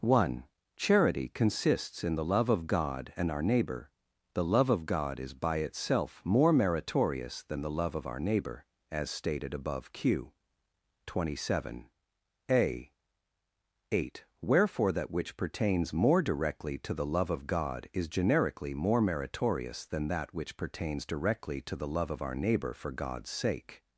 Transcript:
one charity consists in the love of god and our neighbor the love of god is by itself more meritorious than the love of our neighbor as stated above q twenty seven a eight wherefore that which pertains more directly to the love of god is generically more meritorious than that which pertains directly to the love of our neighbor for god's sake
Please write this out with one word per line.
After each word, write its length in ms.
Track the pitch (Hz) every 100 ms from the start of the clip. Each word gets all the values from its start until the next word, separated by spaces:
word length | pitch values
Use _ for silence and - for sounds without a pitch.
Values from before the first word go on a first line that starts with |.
one 440 | 113 127 80 62 - _ _ -
charity 520 | - 202 135 73 65
consists 720 | - 110 - 160 107 - -
in 120 | 85
the 100 | 80
love 260 | 80 101 117
of 200 | 101 82
god 440 | 92 76 65 65 -
and 120 | 87
our 140 | 73
neighbor 480 | 85 120 73 64 58 _ _ _ _
the 120 | -
love 240 | 85 110 131
of 180 | 101 80
god 320 | 85 71 67
is 140 | 65
by 240 | 67 82 80
itself 640 | 78 - - 123 73 -
more 300 | 85 110 160
meritorious 880 | 151 95 82 - 143 101 67 62 -
than 200 | - 71
the 80 | 73
love 260 | 76 85 78
of 100 | 67
our 140 | 62
neighbor 440 | 87 110 - 58 _ _ _
as 180 | 78 71
stated 420 | - 85 73 67
above 380 | 71 71 67 -
q 400 | - 135 80 58 _ _ _ _ _ _ _
twenty 420 | - - 82 73 -
seven 420 | 90 62 60 62 _ _ _ _ _ -
a 440 | 127 90 62 62 _ _ _ _ _ _ _ _ _ _
eight 320 | 104 65 - - _
wherefore 520 | 82 151 202 - 101
that 180 | 85 76
which 240 | 85 -
pertains 580 | - 90 - 104 90 80
more 300 | 78 117 175
directly 560 | 143 71 76 - 76 69
to 140 | -
the 140 | 78 73
love 220 | 85 87
of 160 | 78
god 440 | 71 87 71 64 -
is 140 | 95 82
generically 680 | - 92 156 90 - 73
more 280 | 69 87 120
meritorious 840 | 101 78 67 - 120 78 60 58
than 220 | - 78 76
that 260 | 85 71
which 240 | 85 73 -
pertains 480 | 80 - 80 73
directly 560 | - 78 90 113 - 71
to 120 | -
the 140 | 69 73
love 220 | 82 78
of 120 | 71
our 140 | 69 65
neighbor 360 | 95 113 65
for 200 | 58 73
god's 380 | 67 67 62 58
sake 520 | - 117 69 - - _